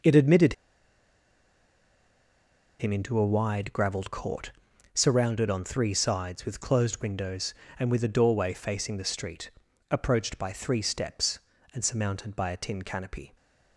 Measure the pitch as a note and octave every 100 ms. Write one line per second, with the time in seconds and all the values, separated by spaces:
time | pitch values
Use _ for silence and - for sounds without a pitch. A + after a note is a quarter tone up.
0 | E3 D3 C#3 F3 D#3 - _ _ _ _
1 | _ _ _ _ _ _ _ _ _ _
2 | _ _ _ _ _ _ _ _ A2 G2+
3 | G2 A2+ G#2 G#2 A2 G#2 G2 - G2+ G2
4 | F#2+ - - - - - _ _ _ -
5 | D3 B2 A#2+ A2 G#2+ F#2+ F#2 C3+ A2+ G2
6 | - F#2+ F2+ F2+ - - - C3 A#2+ -
7 | G#2+ G2 F#2+ F#2+ - - - - B2 A#2+
8 | A#2 A2+ A#2 G#2+ F#2 F2+ - G2+ - G2+
9 | F#2+ - F#2+ E2 - - _ _ _ C#3
10 | - A#2+ G#2+ - F#2+ - - A#2+ - -
11 | D#2 - - - _ _ _ B2+ - A2+
12 | G#2 G2 G#2+ G2 F#2 F2+ - G2 F#2 F#2+
13 | F#2 - C#2+ _ _ _ _